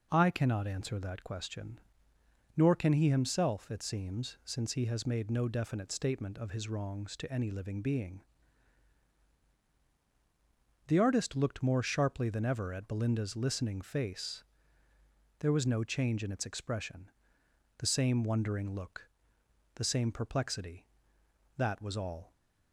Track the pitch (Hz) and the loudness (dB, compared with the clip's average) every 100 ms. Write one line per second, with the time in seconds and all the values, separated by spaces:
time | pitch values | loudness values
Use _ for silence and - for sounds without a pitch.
0 | _ 160 180 - 131 107 101 95 - 101 | _ 4 4 4 2 4 0 -4 -4 -4
1 | 95 92 - 95 - - 104 113 _ _ | -4 -8 -8 -8 -8 -10 -10 -14 _ _
2 | _ _ _ _ _ - 165 175 156 147 | _ _ _ _ _ 6 6 6 4 6
3 | 156 135 127 - 165 101 - 104 - 107 | 6 4 2 2 0 0 -6 -8 -4 -4
4 | 95 101 127 - - - 113 127 117 117 | -4 -4 -6 -10 -8 -4 -2 0 -2 0
5 | 123 117 107 120 120 117 113 107 92 - | 0 -2 0 0 0 -2 -4 -6 -6 -2
6 | 135 131 101 101 110 113 107 110 98 98 | -2 -2 -6 -6 -6 -6 -4 -4 -4 -6
7 | 104 - - 127 113 98 95 101 120 139 | -8 -8 -6 -2 -2 -4 -4 -4 -2 -2
8 | 92 95 _ _ _ _ _ _ _ _ | -4 -12 _ _ _ _ _ _ _ _
9 | _ _ _ _ _ _ _ _ _ _ | _ _ _ _ _ _ _ _ _ _
10 | _ _ _ _ _ _ _ _ - 160 | _ _ _ _ _ _ _ _ 2 4
11 | 240 247 - 131 139 - 127 131 120 - | 6 4 0 0 0 2 2 2 2 2
12 | 143 - 117 107 117 120 92 92 107 107 | 2 2 -2 0 0 0 -4 -6 -4 0
13 | 120 113 101 113 127 - 117 95 - 147 | 2 2 0 -2 -2 0 -2 -2 -4 -4
14 | 113 90 - - _ _ _ _ _ _ | -4 -6 -10 -12 _ _ _ _ _ _
15 | _ _ _ _ 151 151 127 113 113 - | _ _ _ _ 2 2 2 2 0 0
16 | 127 110 104 95 - - - 113 - 85 | 0 0 -2 -6 -8 -10 -6 -6 -6 -14
17 | 101 _ _ _ _ _ _ - 113 - | -20 _ _ _ _ _ _ -6 -2 2
18 | 127 123 110 110 107 101 101 98 90 - | 4 4 4 2 2 0 -2 -6 -8 -14
19 | - _ _ _ _ _ _ - 123 131 | -20 _ _ _ _ _ _ -6 0 2
20 | 117 - 113 139 123 - 90 87 _ _ | 0 0 -2 -2 -2 -6 -8 -14 _ _
21 | _ _ _ _ _ - 120 98 104 101 | _ _ _ _ _ -2 -2 -2 -6 -4
22 | 92 82 - _ _ _ _ | -4 -8 -14 _ _ _ _